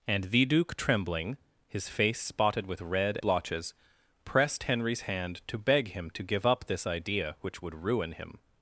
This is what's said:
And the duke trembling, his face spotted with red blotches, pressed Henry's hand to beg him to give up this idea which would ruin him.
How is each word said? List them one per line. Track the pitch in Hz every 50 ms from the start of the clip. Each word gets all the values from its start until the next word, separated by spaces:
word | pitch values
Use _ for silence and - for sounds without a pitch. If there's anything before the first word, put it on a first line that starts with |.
| _
And | - 104 98 92
the | 92 107 123 131
duke | 131 151 160 170 - -
trembling, | - - - 123 104 90 90 85 82 80 95 135 - _ _ _ _ _
his | _ - 104 - -
face | - - 107 107 113 -
spotted | - - - - 107 104 101 117 98
with | 95 90 -
red | 87 82 92 95 98 101 104 -
blotches, | - 104 92 87 - - 87 85 82 - - _ _ _ _ _ _ _ _ _ _
pressed | - - 131 139 151 - - -
Henry's | - 127 117 117 117 117 -
hand | - - 98 92 90 87 87 - _ -
to | - 110
beg | 107 135 139 147 123 101
him | - 95 85 80
to | _ -
give | 98 90 107 101 -
up | 120 127 - -
this | - 98 87 -
idea | 90 85 85 80 - 101 101 82 76 73 _
which | - 95 - -
would | - 85 80 78
ruin | 82 101 123 110 85 82
him. | 80 - - 85 - - _ _ _ _